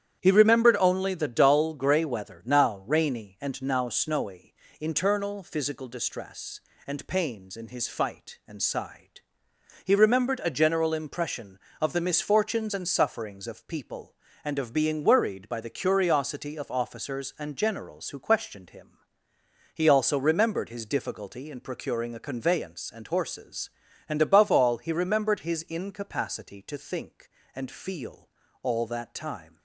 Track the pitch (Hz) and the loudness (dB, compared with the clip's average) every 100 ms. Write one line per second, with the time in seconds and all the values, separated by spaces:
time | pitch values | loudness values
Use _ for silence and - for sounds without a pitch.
0 | _ _ 185 190 214 233 233 196 180 185 | _ _ 6 8 8 8 6 6 2 2
1 | 190 175 147 117 139 147 156 147 135 143 | -2 -2 -2 6 6 6 2 0 2 2
2 | 160 117 104 90 120 143 131 98 95 156 | 2 -4 -6 -12 2 4 4 0 0 0
3 | 156 120 101 _ 143 131 135 131 123 - | 2 -2 -8 _ -8 -4 -2 0 0 -4
4 | - 151 107 92 _ _ - _ 160 147 | -2 -2 -4 -10 _ _ -20 _ -4 0
5 | 196 208 202 202 180 156 135 135 131 120 | 0 0 -2 -8 -6 -4 -4 -6 -8 -6
6 | - 123 - - - - _ _ - 143 | -6 -8 -10 -14 -14 -16 _ _ -8 -8
7 | - 185 160 107 95 113 113 123 - - | -4 -2 -2 -6 -12 -12 -10 -8 -8 -2
8 | 131 90 - - - 104 - 123 90 - | -4 -4 -18 -20 -18 -6 -2 -2 -6 -14
9 | _ - _ _ _ _ _ - - 196 | _ -20 _ _ _ _ _ -12 0 4
10 | 214 254 247 262 165 135 156 165 160 156 | 6 4 0 -2 -2 2 2 2 0 -2
11 | 156 - 165 - 101 95 _ _ 151 170 | -6 -4 -4 -6 -12 -20 _ _ -2 0
12 | 175 - - 214 208 226 220 202 180 - | 0 -2 2 2 2 -4 -2 -4 -2 0
13 | 147 - 107 98 98 107 - 160 - 107 | 0 0 -10 -8 -10 -12 -8 -8 -6 -12
14 | - _ _ _ 147 143 120 139 156 156 | -12 _ _ _ -4 -2 -2 0 0 2
15 | 151 254 120 95 95 113 113 - 180 196 | 4 4 2 -6 -8 -8 -8 -4 0 2
16 | 180 147 131 143 147 151 143 127 117 - | 2 2 0 -8 -10 -8 -4 -2 -2 -6
17 | - 135 131 - 151 139 220 175 87 76 | -8 -8 -8 -8 -8 -2 -2 -2 -10 -12
18 | - 139 - 220 - 101 92 95 92 _ | -12 -12 2 0 0 -16 -16 -18 -20 _
19 | _ _ _ _ _ _ _ - 156 139 | _ _ _ _ _ _ _ 2 6 8
20 | - 139 143 165 226 143 101 120 107 135 | 6 2 2 4 2 0 -4 -8 -2 -2
21 | 127 110 101 - 151 131 - 123 139 117 | -2 -8 -10 -10 -12 -12 -10 -8 -4 -4
22 | 120 117 - 120 156 175 87 - - 117 | -4 -8 -6 -2 0 0 -2 -12 -12 -12
23 | 110 180 165 - 69 - - _ _ _ | -2 -2 -2 -8 -12 -12 -12 _ _ _
24 | - 151 143 196 208 156 123 120 165 160 | -6 0 6 6 6 4 4 2 -2 -4
25 | 180 214 214 208 165 160 - 165 196 190 | -2 -2 0 -2 -2 -6 -4 -8 -8 -10
26 | 202 147 104 - - 101 - 143 - 175 | -8 -6 -6 -8 -12 -16 -10 -12 -6 -8
27 | 107 _ - _ _ - 131 - - 180 | -8 _ -20 _ _ -10 -10 -8 -8 -6
28 | 110 - _ _ _ _ 131 117 110 117 | -8 -12 _ _ _ _ -2 -2 -2 -4
29 | 120 - 156 104 80 60 | -6 -10 -8 -8 -12 _